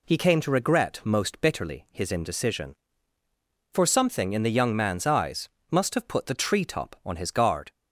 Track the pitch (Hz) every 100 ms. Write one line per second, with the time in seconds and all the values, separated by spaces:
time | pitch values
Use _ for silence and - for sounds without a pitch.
0 | - 165 180 165 147 131 120 165 90 -
1 | 110 107 95 - 160 - 85 67 _ -
2 | 98 90 82 - 120 95 71 - _ _
3 | _ _ _ _ _ _ _ - 175 262
4 | 262 - 95 107 113 113 123 110 104 87
5 | 147 143 76 - - _ _ 170 - 254
6 | - - - 135 - 202 180 - 62 -
7 | - 85 90 - 113 76 - _ _